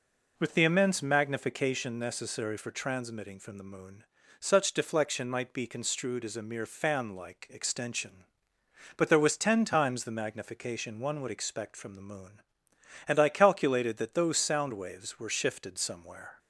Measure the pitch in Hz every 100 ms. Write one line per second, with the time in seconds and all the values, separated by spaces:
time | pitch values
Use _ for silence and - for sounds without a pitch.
0 | _ _ _ _ 165 - 160 175 196 185
1 | 139 143 139 135 131 - 135 127 131 117
2 | 120 - 117 - 110 107 113 - 139 131
3 | 120 113 101 98 - 101 98 95 95 98
4 | _ _ _ - - 196 190 - - 160
5 | 143 - 123 127 123 - 120 120 110 -
6 | 131 123 110 110 107 117 110 - 160 143
7 | 117 92 87 95 - - - - 120 117
8 | 107 92 _ _ _ _ _ _ - -
9 | 160 160 151 - 208 226 220 160 139 123
10 | 120 110 107 107 - 113 123 113 127 107
11 | 135 151 127 101 - - 104 - - 98
12 | 98 101 92 104 _ _ _ _ - -
13 | - 147 147 - 196 - 147 123 120 110
14 | 113 - 170 - - 151 143 104 92 92
15 | 104 - 110 - 139 - 98 90 - 90
16 | 85 90 90 -